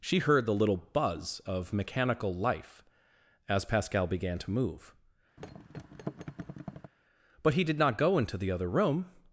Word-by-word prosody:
She 185 - +1
heard 145 -8 +4
the 110 - +2
little 105 -2 +3
buzz 85 - -2
of 90 -2 -6
mechanical 110 +1 -1
life 90 +3 -3 0.6
as 100 -1 +2
Pascal 100 -3 0
began 90 -1 -3
to 95 - -7
move. 110 -5 -3 2.5
But 155 - +4
he 185 - +3
did 160 -3 -1
not 145 -7 +4
go 175 +5 +4
into 110 - -2
the 95 -1 -3
other 90 -1 -3
room! 170 - +1
105 Hz, 140 wpm, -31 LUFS, 95-145 Hz, 2.5 s, heard